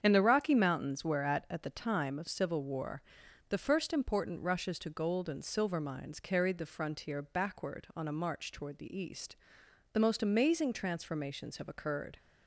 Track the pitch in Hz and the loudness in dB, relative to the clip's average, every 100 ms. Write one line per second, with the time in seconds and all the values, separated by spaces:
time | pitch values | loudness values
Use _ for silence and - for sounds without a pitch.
0 | 214 202 208 277 302 262 185 160 139 139 | 8 8 8 6 6 6 6 4 0 -2
1 | 160 147 143 143 - 165 139 - 233 196 | 0 0 2 0 0 -6 -6 -6 -2 0
2 | 139 143 165 - 180 165 139 135 - - | 0 -4 -6 -2 0 0 -2 -4 -4 -8
3 | - - - - _ 196 - 311 - 311 | -12 -20 -20 -20 _ -4 4 2 4 -2
4 | - 208 - 170 175 180 - 170 156 156 | 2 0 0 -4 -2 0 -2 -6 -8 -2
5 | 165 180 175 139 - - 214 175 147 131 | 0 0 -2 -6 -4 -2 0 0 -4 -6
6 | - 151 - 185 185 175 160 - 151 156 | -10 -12 -2 2 2 0 -8 -4 -4 -4
7 | - 143 147 180 196 - 143 - - - | -6 -6 -4 -4 -4 -4 -8 -10 -12 -8
8 | 156 151 170 151 - - 143 143 - 196 | -4 -2 -4 -4 -10 -10 -10 -10 -10 -8
9 | 180 - - - _ - - _ _ 214 | -8 -10 -14 -16 _ -20 -20 _ _ 4
10 | 220 214 208 214 294 330 294 - 185 170 | 4 4 2 4 4 4 0 -2 -4 -4
11 | - 156 139 - - - - - 151 143 | -4 -6 -6 -8 -12 -10 -12 -8 -4 -4
12 | - - _ _ | -6 -14 _ _